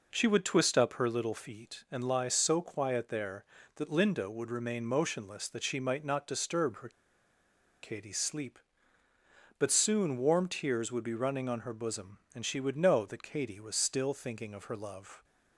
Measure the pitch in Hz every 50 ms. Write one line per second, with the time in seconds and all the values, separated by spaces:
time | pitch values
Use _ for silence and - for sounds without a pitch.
0 | _ _ - - - 226 208 202 190 - - - 156 - - 139 120 117 - -
1 | 127 117 117 120 113 113 107 - - 147 110 104 117 _ - - - _ 147 127
2 | 123 127 131 127 127 123 - - - - 160 170 175 - - 156 139 131 127 120
3 | 117 _ 117 110 104 98 95 101 - _ - - - _ _ - 151 - 156 160
4 | 202 208 175 - 98 98 110 113 117 117 120 120 120 120 120 120 117 113 127 147
5 | 165 - - 139 104 95 104 101 - - - 113 - - - 135 131 131 127 147
6 | 151 143 139 143 - - 135 - - - - 170 165 135 101 - - 117 _ _
7 | _ _ _ _ _ _ _ _ _ _ _ _ _ _ _ _ - - 113 104
8 | 98 104 92 - - - - 151 143 - _ - _ _ _ _ _ _ _ _
9 | _ _ _ _ _ _ - - - - _ _ 147 131 - - - 214 214 214
10 | 196 156 131 120 127 147 165 180 185 180 - - - 143 123 113 117 107 123 120
11 | 110 117 113 110 127 135 139 135 131 127 120 113 107 127 113 110 120 113 107 110
12 | 95 98 104 _ _ _ _ 120 110 - - 139 131 135 127 143 175 185 160 117
13 | 104 - 120 - - - - 151 139 117 95 101 107 110 98 - - - - 135
14 | 131 139 139 - - 127 113 107 117 104 101 101 - - 120 107 104 101 95 95
15 | 98 - - - _ _ _ _ _ _ _